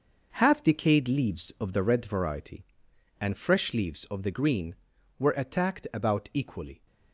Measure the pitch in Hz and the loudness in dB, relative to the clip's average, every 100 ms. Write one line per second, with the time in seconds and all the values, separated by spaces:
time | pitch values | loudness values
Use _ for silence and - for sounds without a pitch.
0 | _ _ _ - 247 294 - 151 160 151 | _ _ _ 2 4 4 2 2 4 4
1 | 123 139 117 85 - - 101 98 95 123 | 4 0 0 0 -4 -2 -2 0 2 0
2 | - 101 85 73 - - - _ - _ | 0 -2 -2 -4 -10 -18 -18 _ -20 _
3 | _ _ 101 101 - 190 - 117 90 76 | _ _ -4 -2 2 2 2 -2 -2 -6
4 | - 101 98 90 151 113 82 - _ _ | -8 -4 -4 0 0 0 -4 -12 _ _
5 | _ _ 139 139 131 - 180 - - 107 | _ _ 0 0 -4 -2 -2 -4 -10 -2
6 | 107 104 - 143 - - 78 - _ _ | 0 0 -2 -6 -6 -10 -12 -14 _ _
7 | _ | _